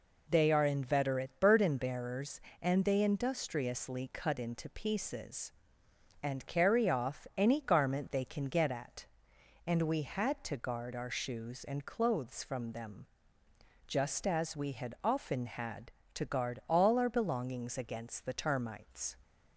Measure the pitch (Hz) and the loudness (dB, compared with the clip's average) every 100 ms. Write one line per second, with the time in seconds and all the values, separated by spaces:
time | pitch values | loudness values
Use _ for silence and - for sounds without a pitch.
0 | _ _ - 160 156 151 147 143 127 139 | _ _ 0 4 6 6 4 2 2 2
1 | 135 131 131 _ 196 220 190 135 127 127 | 2 0 -4 _ 6 6 6 2 -2 -2
2 | 123 127 143 - - - 180 180 190 202 | -4 -6 -8 -12 -18 -6 2 2 4 2
3 | 208 202 240 262 - 156 123 123 - 127 | 2 2 0 -4 -4 -2 -2 -4 -6 -6
4 | 131 - 165 131 117 117 - - 214 214 | -6 -4 -4 -2 -4 -6 -10 -6 -2 -2
5 | - 117 104 - - _ _ _ _ _ | -4 -8 -10 -12 -12 _ _ _ _ _
6 | _ - 143 135 - 170 185 233 214 127 | _ -8 -4 -4 -2 4 4 6 4 2
7 | 127 - - - 214 294 - 165 135 139 | 0 -4 -10 2 4 4 6 4 4 0
8 | 135 135 131 - 139 170 151 120 123 - | -2 -4 -2 -4 0 2 2 -2 -10 -18
9 | - _ _ _ - - - 170 156 160 | -20 _ _ _ -20 -10 0 2 4 2
10 | 139 - 233 294 - 131 - 120 123 123 | 0 -2 -2 -2 -4 -4 -2 -4 -4 -6
11 | 123 - - 117 117 123 - 139 - - | -4 -4 -4 -4 -6 -8 -6 -6 -6 0
12 | 233 190 120 - - 131 117 117 113 104 | 2 2 -2 -10 -6 -4 -4 -6 -8 -10
13 | - _ _ _ _ _ - _ - 139 | -16 _ _ _ _ _ -20 _ -4 -2
14 | 143 - 202 165 165 147 143 117 123 - | -2 -2 0 0 0 -4 -4 -4 -8 -2
15 | 208 269 - 131 120 - 117 104 120 - | -2 -2 -2 -4 -4 -6 -8 -8 -14 -20
16 | _ - 151 135 123 120 - 165 196 240 | _ -8 -2 0 -2 -6 2 6 6 4
17 | 247 240 202 127 127 127 120 - 120 113 | 2 0 0 0 -2 -4 -4 -6 -6 -6
18 | 113 - - - 156 135 117 104 110 - | -8 -8 -6 -4 0 0 0 -6 -14 -10
19 | - - _ _ _ | -10 -10 _ _ _